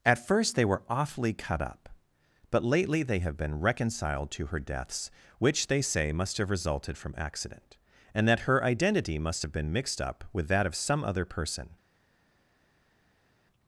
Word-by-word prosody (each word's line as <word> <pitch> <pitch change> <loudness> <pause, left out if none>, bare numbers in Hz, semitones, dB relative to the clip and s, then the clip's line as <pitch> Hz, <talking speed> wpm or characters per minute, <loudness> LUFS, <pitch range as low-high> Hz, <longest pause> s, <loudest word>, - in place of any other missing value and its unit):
"At 120 0 +6
first 215 - +4
they 125 - +5
were 95 -3 +1
awfully 135 -6 0
cut 85 -4 -4
up. 65 -3 -8 0.6
But - - +3
lately 155 +4 +3
they 110 -9 0
have 80 -5 -3
been 75 -1 -4
reconciled 110 - 0
to - - -5
her - - -3
deaths, 65 -1 -5 0.3
which - - +4
they 135 +1 +3
say 75 - +2
must 95 +4 -2
have 105 -3 0
resulted 85 -8 -2
from - - -10
accident, - - -8 0.4
and 110 +1 +3
that 115 0 +6
her 130 +3 +4
identity 125 - +2
must 80 +2 -2
have 75 -2 -5
been 75 -1 -3
mixed - - -1
up 85 - -5
with 85 -5 -3
that 100 +1 +4
of 90 -3 -2
some 145 +8 +1
other 95 -3 -1
person. 85 -2 -5
100 Hz, 170 wpm, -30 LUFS, 80-125 Hz, 0.6 s, At